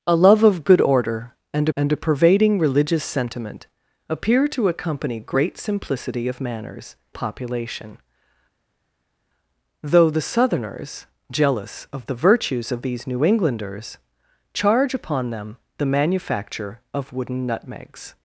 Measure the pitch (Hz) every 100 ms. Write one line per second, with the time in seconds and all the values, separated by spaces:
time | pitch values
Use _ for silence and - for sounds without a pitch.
0 | - 170 185 214 214 180 143 175 139 131
1 | 113 113 120 _ _ 151 151 151 147 147
2 | 160 143 170 190 214 202 156 135 147 160
3 | - 143 120 127 110 - - _ _ _
4 | _ 156 - 247 294 277 202 165 170 143
5 | 127 113 113 151 147 - - 202 - 131
6 | - 120 123 123 127 113 107 98 - -
7 | _ - 117 - 123 120 117 - 110 -
8 | _ _ _ _ _ _ _ _ _ _
9 | _ _ _ _ _ _ _ _ 147 170
10 | 160 151 - 233 247 160 110 - 143 -
11 | - _ _ 127 147 117 101 - - 135
12 | 117 120 160 226 - 123 113 120 127 120
13 | - 123 151 220 170 113 98 101 - -
14 | _ _ _ _ _ - 202 233 269 -
15 | - 143 123 113 107 107 _ - 135 139
16 | 156 185 - 113 104 - 101 110 _ 139
17 | 131 127 123 127 123 117 135 113 - -
18 | - _ _